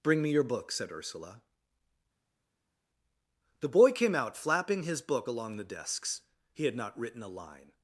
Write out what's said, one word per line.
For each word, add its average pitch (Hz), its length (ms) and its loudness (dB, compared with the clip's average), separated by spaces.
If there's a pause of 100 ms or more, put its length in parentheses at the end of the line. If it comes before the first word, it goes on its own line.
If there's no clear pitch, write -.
"Bring 156 200 4
me 151 80 0
your 147 120 4
book," 123 280 -4
said 92 200 -6
Ursula. 85 520 -12 (2250)
The 147 80 -2
boy 247 240 10
came 233 240 2
out, 120 200 -2
flapping 180 460 0
his 156 200 -4
book 131 260 -2
along 113 320 -6
the 104 60 -8
desks. - 580 -8 (320)
He 156 100 -6
had 120 120 -2
not 107 220 -8
written 117 240 -8
a 101 60 -10
line. 76 440 -16 (120)